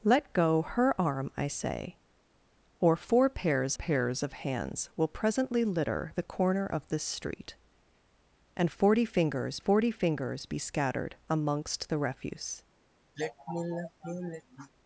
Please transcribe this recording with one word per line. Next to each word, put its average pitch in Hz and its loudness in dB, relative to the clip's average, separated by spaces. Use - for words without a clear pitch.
Let 240 4
go 160 4
her 254 2
arm 139 0
I 143 -2
say - -6
or 165 6
four 247 4
pairs 139 0
pairs 127 0
of 139 -4
hands 117 -4
will 160 0
presently 240 0
litter 156 -2
the - -2
corner 190 0
of - -4
this 156 -2
street, - -8
and 175 2
forty 220 4
fingers 143 0
forty 220 2
fingers 139 -2
be 147 -6
scattered 131 -4
amongst 151 -2
the 160 0
refuse. - -6